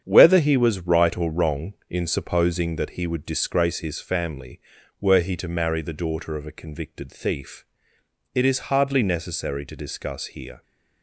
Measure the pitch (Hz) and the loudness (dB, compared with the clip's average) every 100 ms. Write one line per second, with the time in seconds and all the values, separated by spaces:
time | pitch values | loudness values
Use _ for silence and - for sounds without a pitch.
0 | - 104 160 180 143 135 120 95 87 85 | 6 8 10 8 4 4 2 0 2 4
1 | 85 87 82 80 82 71 85 - _ 90 | 4 2 -2 2 0 0 -6 -10 _ -4
2 | 85 - - 87 87 85 85 80 76 - | -2 -4 -2 2 2 0 -2 -2 -4 -4
3 | 87 82 - 80 - 87 85 - 80 - | -4 -4 -4 -6 -2 0 0 -2 -8 -8
4 | - 90 85 69 64 - _ - _ _ | -6 -4 -4 -6 -12 -16 _ -20 _ _
5 | 98 95 87 87 85 85 82 80 80 78 | 4 4 4 -4 -4 -2 0 -2 -4 -4
6 | 82 80 80 78 73 - 80 76 80 - | -4 -4 -4 -8 -8 -12 -12 -8 -10 -8
7 | 69 - 104 76 67 - _ _ _ _ | -14 -6 -4 -4 -8 -18 _ _ _ _
8 | _ _ _ 131 131 131 - 139 139 135 | _ _ _ 0 0 0 -2 0 2 0
9 | 101 85 87 - 78 71 69 73 73 - | 0 -2 -4 -6 -4 -4 -8 -10 -10 -8
10 | 76 67 - 76 64 62 _ _ _ _ | -8 -8 -10 -10 -12 -14 _ _ _ _